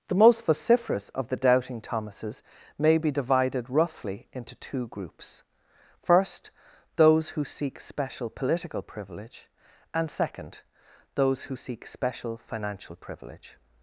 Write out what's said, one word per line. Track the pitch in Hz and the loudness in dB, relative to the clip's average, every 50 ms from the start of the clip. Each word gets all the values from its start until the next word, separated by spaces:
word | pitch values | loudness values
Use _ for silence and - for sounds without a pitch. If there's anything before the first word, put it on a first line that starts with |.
| _ | _
The | - 180 190 214 | -2 4 8 8
most | 233 226 - - | 8 8 6 2
vociferous | - 151 - - - 233 240 - - 131 104 - - | 2 2 2 4 4 4 2 4 -2 -4 -2 -4 -4
of | - - 123 | -6 -6 -4
the | - 131 | -4 -4
Doubting | 123 - 127 127 127 120 - 123 113 | 2 4 4 4 4 2 -2 -10 -10
Thomases | - - - 113 107 107 101 - - 107 - - _ _ - - - - _ | -6 -4 -4 -4 -4 -4 -8 -8 -6 -6 -8 -10 _ _ -20 -20 -20 -20 _
may | - 151 156 160 | 2 4 4 4
be | 160 151 156 | 4 2 0
divided | 135 143 127 120 135 131 131 131 127 131 120 123 | 0 -2 0 2 2 4 4 2 0 -4 -4 0
roughly | 127 151 165 170 - - - 104 98 101 - _ _ | 2 2 2 2 -2 -8 -6 -6 -6 -6 -10 _ _
into | 131 113 - - | -8 -8 -8 -10
two | _ - - - 131 123 | _ -10 -6 -4 -6 -6
groups: | 113 - 107 92 80 _ - - - - - _ _ _ _ _ _ _ _ _ _ _ _ | -6 -6 -8 -8 -8 _ -10 -10 -10 -10 -10 _ _ _ _ _ _ _ _ _ _ _ _
First, | _ - 175 185 196 - - - - - _ _ _ - - _ _ _ _ | _ 4 4 4 4 2 -6 -6 -8 -14 _ _ _ -20 -20 _ _ _ _
those | - 156 156 156 160 156 - | 6 6 8 8 4 2 -2
who | - 160 143 | -4 -4 -4
seek | - - - 151 135 - - | -4 -4 -4 -4 -6 -6 -6
special | - - - - 139 131 - - 123 113 | -8 -6 -4 -4 -6 -6 -6 -8 -8 -8
political | _ - 135 127 160 175 - 156 - - | _ -4 0 0 0 0 -2 -6 -6 -6
privilege | - - - 107 98 - 90 92 107 117 - - - _ _ _ _ _ _ _ _ _ - | -8 -6 -10 -10 -10 -8 -10 -12 -12 -12 -16 -20 -20 _ _ _ _ _ _ _ _ _ -4
and, | 165 165 156 | -4 -2 -2
second, | - - 170 - - - 80 76 - - _ _ _ _ _ _ - - _ _ _ | -2 -2 -2 -4 -4 -12 -12 -12 -14 -18 _ _ _ _ _ _ -20 -20 _ _ _
those | - 139 135 135 131 - | 2 2 2 2 -2 -4
who | - 139 | -8 -8
seek | 123 - - 120 - - | -8 -6 -8 -8 -8 -8
special | - - - 135 127 123 - - 117 113 | -10 -6 -4 -4 -4 -4 -4 -8 -8 -8
financial | 113 _ - 127 110 107 104 101 95 - - 87 | -8 _ -10 -6 -4 -4 -6 -6 -8 -10 -14 -14
privilege. | _ - - 85 - - 62 73 85 - - - _ _ _ _ _ | _ -12 -12 -12 -12 -12 -14 -14 -14 -18 -20 -20 _ _ _ _ _